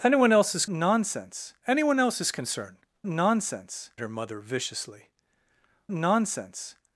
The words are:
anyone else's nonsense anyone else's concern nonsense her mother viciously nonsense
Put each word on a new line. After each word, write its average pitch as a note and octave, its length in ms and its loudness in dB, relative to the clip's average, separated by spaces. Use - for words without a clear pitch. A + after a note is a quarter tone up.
anyone B3 300 6
else's G3 360 4
nonsense F3 840 -2
anyone C#4+ 320 2
else's A3+ 320 0
concern G#2 460 -8
nonsense E3+ 920 -2
her A#2 100 -6
mother A2+ 300 -8
viciously A2 720 -8
nonsense E3+ 840 -2